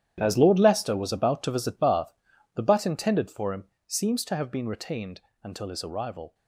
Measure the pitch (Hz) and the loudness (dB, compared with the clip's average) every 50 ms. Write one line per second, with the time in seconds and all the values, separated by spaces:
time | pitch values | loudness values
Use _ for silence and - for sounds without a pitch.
0 | _ _ _ - 104 107 95 117 139 180 202 180 202 160 151 - - - 107 98 | _ _ _ 0 0 2 4 6 6 6 8 8 6 6 6 4 -2 -2 -2 -2
1 | 98 95 110 101 - 120 143 - - - 123 127 120 127 - _ 151 139 101 82 | -2 -4 -2 0 0 0 0 0 -4 -4 -4 -2 -4 -4 -2 _ 2 2 2 0
2 | 85 - _ _ _ _ _ _ _ _ _ - 113 120 208 208 - 180 160 - | -2 -6 _ _ _ _ _ _ _ _ _ -2 2 4 2 4 2 -4 -4 -2
3 | - 220 214 170 113 - - - 104 98 95 95 98 _ _ _ _ _ - - | -2 0 0 0 -2 -2 -6 -6 -4 -4 -4 -6 -10 _ _ _ _ _ -6 -2
4 | 190 214 240 247 - - 190 151 147 127 127 131 123 113 104 - - - 160 120 | -2 0 -2 -2 -4 -6 -6 -6 -6 -4 -4 -4 -4 -4 -6 -8 -8 -8 -8 -8
5 | 101 92 90 - _ _ _ _ - 101 92 - 107 95 87 85 - 85 85 101 | -8 -10 -12 -16 _ _ _ _ -14 -14 -10 -10 -10 -8 -8 -8 -10 -8 -6 -6
6 | 117 123 95 87 80 80 _ _ _ | -6 -6 -8 -12 -14 -16 _ _ _